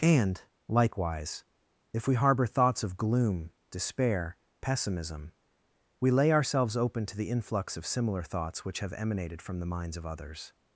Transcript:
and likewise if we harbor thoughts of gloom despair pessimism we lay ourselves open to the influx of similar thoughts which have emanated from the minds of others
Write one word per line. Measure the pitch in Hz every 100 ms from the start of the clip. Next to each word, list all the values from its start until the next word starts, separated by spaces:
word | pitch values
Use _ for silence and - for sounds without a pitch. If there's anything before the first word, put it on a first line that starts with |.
and | 165 151 98 92 - _ -
likewise | 113 117 - 85 80 76 - _ _ _ _ _
if | 113 -
we |
harbor | 123 139 131 120
thoughts | - 127 123
of | 101 90
gloom | 110 123 117 90 80 _ _
despair | 90 - - 127 95 85 - _ _
pessimism | - 135 107 90 80 76 76 _ _ _ _ _ _ _
we | 127
lay | 127 151
ourselves | 156 139 139 120
open | 117 120 117
to | 104 98
the | 92
influx | 120 - 104 92 -
of |
similar | - 127 117 95
thoughts | 82 90 80 -
which | 95 -
have | 95
emanated | - 107 101 85 85
from | - 90
the | 87
minds | 87 85 82
of |
others | 82 80 73 80 - _ _